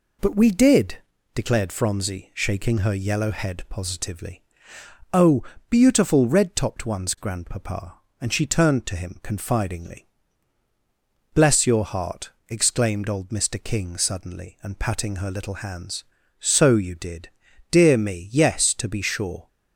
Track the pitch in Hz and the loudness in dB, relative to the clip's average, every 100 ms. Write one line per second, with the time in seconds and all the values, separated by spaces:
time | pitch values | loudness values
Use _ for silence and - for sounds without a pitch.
0 | _ _ 202 202 233 180 269 247 98 - | _ _ -2 4 2 6 6 6 2 -8
1 | _ _ _ - - 120 95 - 110 101 | _ _ _ -8 0 0 0 -2 -2 0
2 | 95 95 - - - 98 123 113 101 98 | -4 -8 -12 -6 -4 -2 0 0 0 -2
3 | 98 104 107 95 95 87 - - 92 92 | -2 -2 -2 -4 -6 -8 -10 -8 -8 -8
4 | - 87 92 87 _ _ - - - - | -8 -10 -14 -16 _ _ -20 -20 -20 -20
5 | - 185 175 135 - - _ 233 254 247 | -2 4 6 4 -2 -20 _ 6 6 6
6 | 185 147 120 180 196 - 131 - 113 98 | 4 4 4 2 2 -2 -4 -4 -6 -4
7 | 92 - 107 90 85 98 - 95 95 - | -6 -6 -6 -8 -8 -12 -8 -10 -10 -20
8 | _ _ 117 - 147 - 160 131 - 82 | _ _ -6 -2 0 2 4 2 -2 -8
9 | 90 - - 101 - 120 95 87 87 - | -10 -12 -8 -8 -2 -2 -2 -8 -12 -18
10 | _ _ _ _ _ _ _ _ _ _ | _ _ _ _ _ _ _ _ _ _
11 | _ _ _ - 156 - - 110 101 95 | _ _ _ 2 4 4 2 0 0 -4
12 | 87 - - _ _ 110 - - 117 104 | -6 -10 -16 _ _ -2 -2 2 0 0
13 | 101 101 92 104 - 104 - 113 90 85 | -4 -6 -6 -4 -4 -6 -4 -4 -4 -4
14 | - 92 92 90 90 _ 101 95 - 110 | -4 -4 -10 -12 -14 _ -12 -6 -4 -2
15 | 107 92 98 95 104 95 104 87 92 - | -4 -6 -6 -6 -8 -10 -10 -12 -10 -12
16 | _ _ _ _ - - 147 113 90 85 | _ _ _ _ -2 4 6 6 2 -8
17 | 87 85 - _ _ - _ 170 170 123 | -12 -12 -18 _ _ -20 _ 6 6 6
18 | 104 87 95 127 147 - - - 101 104 | 0 -6 -4 2 2 2 -2 -2 -6 -4
19 | - - 95 85 _ _ _ | -6 -4 -6 -8 _ _ _